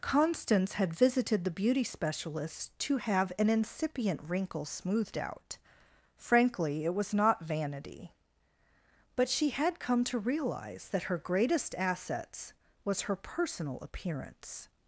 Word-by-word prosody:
Constance 275 Hz, -, +3 dB
had 190 Hz, -5 st, 0 dB
visited 245 Hz, -1 st, +3 dB
the 185 Hz, -, 0 dB
beauty 235 Hz, +10 st, +2 dB
specialist 155 Hz, -4 st, -5 dB
to 280 Hz, -1 st, +1 dB
have 190 Hz, -6 st, +1 dB
an 215 Hz, +1 st, +4 dB
incipient 225 Hz, -, 0 dB
wrinkle 175 Hz, -2 st, -3 dB
smoothed 200 Hz, +7 st, -2 dB
out. -, -, -6 dB, 0.6 s
Frankly, 185 Hz, -, +3 dB
it 170 Hz, +2 st, 0 dB
was 205 Hz, 0 st, -2 dB
not 210 Hz, -4 st, +4 dB
vanity. 150 Hz, -3 st, -5 dB, 1.0 s
But 250 Hz, -1 st, +3 dB
she 295 Hz, +3 st, +3 dB
had 325 Hz, +7 st, 0 dB
come 245 Hz, -1 st, +2 dB
to 250 Hz, -, 0 dB
realize 250 Hz, +4 st, -3 dB
that 195 Hz, -3 st, -1 dB
her 180 Hz, -3 st, -1 dB
greatest 215 Hz, -, +1 dB
assets 185 Hz, 0 st, -3 dB, 0.3 s
was 200 Hz, -2 st, +1 dB
her 200 Hz, -, -1 dB
personal 180 Hz, -, -4 dB
appearance. 165 Hz, -7 st, -8 dB
205 Hz, 130 wpm, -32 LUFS, 175-250 Hz, 1.0 s, an